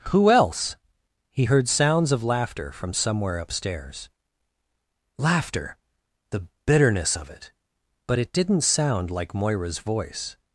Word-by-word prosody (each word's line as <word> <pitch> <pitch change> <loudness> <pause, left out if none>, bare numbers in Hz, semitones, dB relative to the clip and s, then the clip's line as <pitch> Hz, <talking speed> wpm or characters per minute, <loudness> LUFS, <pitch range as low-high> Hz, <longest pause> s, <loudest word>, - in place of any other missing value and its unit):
Who 200 +3 +5
else? 245 +2 +4 0.5
He 130 - 0
heard 130 0 +3
sounds 155 +3 +3
of 130 -5 +1
laughter 120 - -3
from 90 +4 -9
somewhere 100 -4 -1
upstairs. 85 -4 -7 1.1
Laughter! - - -1 0.5
The 95 -5 -6 0.2
bitterness 130 - +4
of - - -12
it! - - -19 0.5
But 125 0 0
it 120 - -3
didn't 185 -1 +1
sound 125 - +2
like 90 +1 -7
Moira's 100 -5 -3
voice. 110 0 -6
115 Hz, 125 wpm, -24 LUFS, 90-145 Hz, 1.1 s, Who